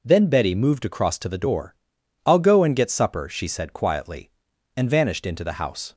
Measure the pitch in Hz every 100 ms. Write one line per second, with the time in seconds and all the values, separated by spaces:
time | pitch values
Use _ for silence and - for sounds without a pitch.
0 | 120 190 196 131 101 92 135 139 104 -
1 | 92 - 90 90 85 87 - _ _ _
2 | _ _ - 180 180 202 160 131 120 -
3 | 113 82 71 - 87 - 80 - 98 76
4 | - 85 - _ _ _ _ - 127 151
5 | 135 85 95 82 82 76 73 - -